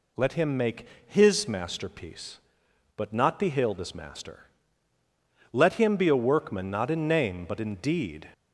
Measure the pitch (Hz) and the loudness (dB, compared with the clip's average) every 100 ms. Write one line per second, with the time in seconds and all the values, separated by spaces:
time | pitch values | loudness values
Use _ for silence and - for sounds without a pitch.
0 | _ - 131 165 156 135 120 - - - | _ -2 -2 0 -2 0 -2 -4 -18 -20
1 | - - 208 185 - 98 87 - 92 - | -2 6 6 6 -2 -4 -6 -8 -10 -10
2 | 82 - - - _ _ _ _ _ - | -16 -14 -16 -18 _ _ _ _ _ -8
3 | 104 113 143 - 196 139 120 92 90 - | -4 2 0 2 -2 0 0 -2 -10 -10
4 | 76 - - - - _ _ _ _ _ | -14 -14 -16 -18 -20 _ _ _ _ _
5 | _ _ _ _ _ 117 170 - 220 202 | _ _ _ _ _ 4 4 4 2 4
6 | 180 135 117 151 - 95 95 101 127 165 | 4 4 4 2 0 -6 -4 -4 -2 -2
7 | 151 160 113 90 90 104 107 98 135 175 | 0 2 0 -4 -8 -6 -6 -4 -2 -2
8 | 101 76 - _ _ | -4 -8 -16 _ _